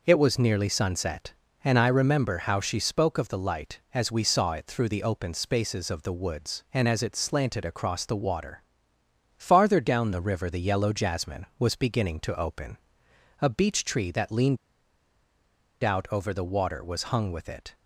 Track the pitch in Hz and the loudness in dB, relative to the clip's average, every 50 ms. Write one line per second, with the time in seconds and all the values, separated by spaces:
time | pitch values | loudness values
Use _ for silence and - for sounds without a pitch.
0 | _ - 175 151 147 127 - - 120 113 107 98 101 101 - - 104 92 90 - | _ 6 6 8 6 4 4 4 2 4 4 2 0 0 0 0 0 0 0 -2
1 | - 92 76 - _ - - _ _ _ _ _ - 143 127 120 117 123 127 135 | -4 -4 -6 -6 _ -16 -20 _ _ _ _ _ 0 2 4 4 4 6 4 4
2 | 131 135 147 151 123 107 92 82 - - 101 101 - - - 107 - - - - | 4 4 2 2 0 0 -2 -4 -2 -2 -2 -2 -2 -4 -4 -4 -4 -2 0 2
3 | 160 165 _ - 123 - - 95 95 98 85 78 76 _ - - _ _ - 127 | 0 2 _ -2 -4 -4 -4 -4 -2 -4 -4 -6 -8 _ -16 -20 _ _ -4 -4
4 | 110 - 113 113 107 - - - 98 87 80 76 - - - - 123 107 104 101 | -4 -2 -2 0 0 2 2 2 0 0 -2 -4 -8 -10 -4 -2 -2 -2 -2 -2
5 | 95 113 104 _ - 87 82 - - - 127 120 110 - - 95 85 - 95 82 | -2 -2 -2 _ -6 -8 -6 -8 -4 -2 -2 -2 -2 -2 -6 -6 -6 -6 -6 -6
6 | - 104 90 87 92 90 78 76 - - - - _ _ - 131 123 117 117 107 | -4 -6 -6 -4 -4 -4 -6 -6 -8 -10 -10 -10 _ _ -2 0 2 2 2 0
7 | 123 101 - - - - - 147 135 120 - 110 85 85 - - - 95 90 - | -2 -4 -4 -4 -4 -2 0 0 0 0 -2 -4 -6 -6 -6 -4 -4 -4 -2 -4
8 | - - 117 101 101 98 87 80 71 71 76 - _ _ _ _ _ _ _ _ | -4 -4 -4 -2 -2 -2 -4 -4 -6 -10 -16 -18 _ _ _ _ _ _ _ _
9 | _ _ _ _ _ _ _ _ - - 180 180 208 202 208 165 117 143 127 117 | _ _ _ _ _ _ _ _ 2 6 8 8 8 8 6 4 4 4 2 2
10 | 117 107 92 90 87 104 98 87 90 87 82 90 87 98 101 101 101 104 107 - | 2 2 0 0 0 -2 -2 0 -2 -4 -4 -2 0 2 2 2 2 0 0 0
11 | 110 92 85 85 - - - - - _ _ _ 123 113 - - 135 120 - 123 | 0 -2 -2 -2 -6 -8 -10 -12 -14 _ _ _ 0 0 2 0 -2 0 0 0
12 | 104 90 80 78 - - 101 - 85 80 - - - - 107 - _ _ _ _ | 0 0 -2 -4 -6 -6 -4 -2 -4 -4 -4 -8 -12 -12 -14 -18 _ _ _ _
13 | _ _ _ _ _ _ _ _ - 139 110 - 190 208 - - - - - 127 | _ _ _ _ _ _ _ _ -2 -2 2 2 0 0 0 -2 -6 -2 -4 -2
14 | 98 87 80 113 104 - 110 113 127 139 135 - _ _ _ _ _ _ _ _ | -2 -2 -2 -4 -4 -2 0 2 2 2 2 0 _ _ _ _ _ _ _ _
15 | _ _ _ _ _ _ _ _ _ _ _ _ _ _ _ _ 123 107 98 95 | _ _ _ _ _ _ _ _ _ _ _ _ _ _ _ _ 0 0 0 0
16 | - - 110 104 87 107 95 98 90 90 95 101 92 87 78 - - 85 87 82 | -2 -2 -4 -4 -2 -4 -4 -4 -4 -2 0 0 0 0 -2 -6 -8 -6 -6 -6
17 | - - - 117 107 95 85 80 - - - - _ - - _ _ | -4 -2 -2 -2 -2 -2 -4 -6 -8 -10 -14 -14 _ -20 -20 _ _